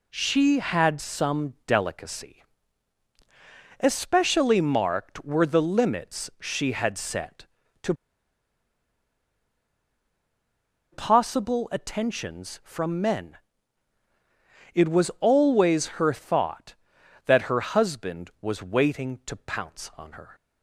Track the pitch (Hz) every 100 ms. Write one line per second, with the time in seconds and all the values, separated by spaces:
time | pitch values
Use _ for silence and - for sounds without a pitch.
0 | _ - - 277 277 277 - 170 160 151
1 | - - 147 147 147 - - 110 92 -
2 | - - 69 _ _ _ _ _ _ _
3 | _ _ _ _ - - - - 269 -
4 | - 359 349 330 262 214 151 127 95 92
5 | - - 147 151 165 165 160 202 233 95
6 | - - - _ - - 139 120 113 101
7 | - 95 76 - - _ _ _ - 170
8 | _ _ _ _ _ _ _ _ _ _
9 | _ _ _ _ _ _ _ _ _ _
10 | _ _ _ _ _ _ _ _ _ -
11 | - 226 233 262 208 247 233 190 - -
12 | 226 - 92 85 92 - _ - 165 170
13 | 214 143 82 76 _ _ _ _ _ _
14 | _ _ _ _ _ _ - 175 165 170
15 | 175 - 214 277 294 233 196 160 - -
16 | 160 131 - 160 85 82 - _ _ _
17 | _ _ - 131 - 160 - 214 220 135
18 | 92 85 87 _ 107 104 92 113 143 139
19 | 131 123 - 107 - - 85 - - -
20 | 80 82 78 - _ _